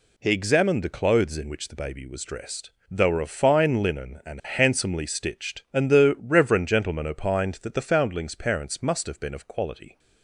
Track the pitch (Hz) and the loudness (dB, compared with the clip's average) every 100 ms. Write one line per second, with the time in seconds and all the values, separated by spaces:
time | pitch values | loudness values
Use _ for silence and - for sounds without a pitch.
0 | _ _ 107 101 101 151 196 143 85 - | _ _ 0 0 4 4 4 0 -4 -2
1 | 98 117 85 78 73 73 - 73 71 67 | 2 2 2 -4 -8 -10 -12 -10 -10 -10
2 | 65 65 - 64 - - - _ _ 95 | -12 -14 -10 -12 -10 -14 -14 _ _ 2
3 | 92 82 73 - 135 151 156 117 101 71 | 4 4 -2 2 4 6 4 4 0 -2
4 | 64 67 - 71 - - 131 123 101 82 | -10 -14 -14 -12 -8 2 2 2 -2 -4
5 | 76 - 80 - - - _ 135 135 143 | -4 -6 -6 -6 -12 -12 _ -2 4 6
6 | 143 143 117 165 139 104 87 110 104 78 | 6 2 2 2 4 2 4 0 0 -4
7 | 78 - 101 95 95 90 117 - - 160 | -6 -4 -2 0 -2 -4 -6 -8 0 0
8 | 127 87 80 - - 90 71 - 131 165 | 2 -4 -8 -6 -4 -4 -4 -6 -4 -4
9 | - 71 73 69 - - 85 - - _ | -6 -8 -10 -10 -10 -8 -6 -8 -18 _
10 | _ _ | _ _